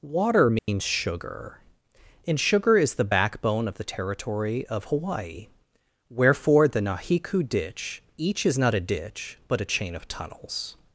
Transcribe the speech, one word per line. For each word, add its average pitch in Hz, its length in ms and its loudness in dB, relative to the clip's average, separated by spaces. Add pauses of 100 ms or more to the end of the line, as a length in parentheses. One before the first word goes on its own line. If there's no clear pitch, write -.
Water 170 460 4
means 104 380 0
sugar, - 720 -6 (680)
and 156 140 0
sugar 214 380 4
is 156 180 4
the 104 160 0
backbone 107 580 0
of 95 120 -6
the 107 60 -6
territory 107 800 -4
of 107 200 -6
Hawaii, 127 640 -4 (640)
wherefore 139 580 6
the 113 140 0
Nahiku 156 680 -2
Ditch, - 540 -4 (160)
each 185 260 -2
is 143 140 4
not 123 160 4
a 101 60 2
ditch, 87 580 -6 (100)
but 117 140 -2
a - 100 -4
chain 87 240 -4
of - 100 -12
tunnels. - 680 -10 (180)